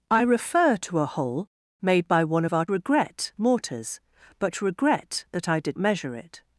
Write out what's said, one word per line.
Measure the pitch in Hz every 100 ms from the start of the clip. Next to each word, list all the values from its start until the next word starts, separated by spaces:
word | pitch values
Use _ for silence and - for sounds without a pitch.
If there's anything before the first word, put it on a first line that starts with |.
| _
I | 226
refer | 240 240 - 339 339 208
to | - 165
a |
hole | 147 - 127 127 208 _ _ _
made | 185 180 170
by | 170
one | 160 165
of | 165
our | 165 165
regret | 190 214 294 202 - - -
mortars, | 226 247 - 120 113 - _ _ - _
but | 190 -
regret | 196 180 285 277 - - -
that | 180 175
I | 160
did | 147 139
measure | 202 202 139
it. | 117 165 - _